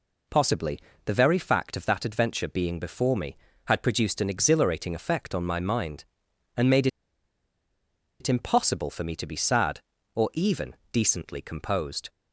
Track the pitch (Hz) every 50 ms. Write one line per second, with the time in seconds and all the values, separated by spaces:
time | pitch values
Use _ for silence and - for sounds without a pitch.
0 | _ _ _ _ _ _ - 151 135 - - 85 82 78 73 - - - _ _
1 | _ - 101 101 127 147 175 185 - - 120 90 - - - 92 - - 101 -
2 | - 113 - - 117 113 - - 90 80 _ 92 87 85 87 85 87 85 - -
3 | 123 127 131 104 78 69 - - _ _ _ _ _ - 113 - - 127 107 -
4 | 113 101 - - 101 98 95 - - - 160 160 135 92 82 80 - 87 85 80
5 | - - 170 147 _ - - 92 87 87 85 85 90 95 113 120 92 78 76 71
6 | - _ _ _ _ _ _ _ _ _ _ - 120 131 131 135 127 131 _ _
7 | _ _ _ _ _ _ _ _ _ _ _ _ _ _ _ _ _ _ _ _
8 | _ _ _ _ - - 127 120 - - - 247 - - - 69 76 73 - -
9 | 80 82 82 - - 76 78 - - - 131 120 101 76 73 - _ _ _ _
10 | _ _ _ 113 110 - _ 160 180 214 156 - 69 64 - _ _ _ - 120
11 | 107 - - 87 78 - 73 71 - - 82 76 - - 101 92 78 71 71 -
12 | - - _ _ _ _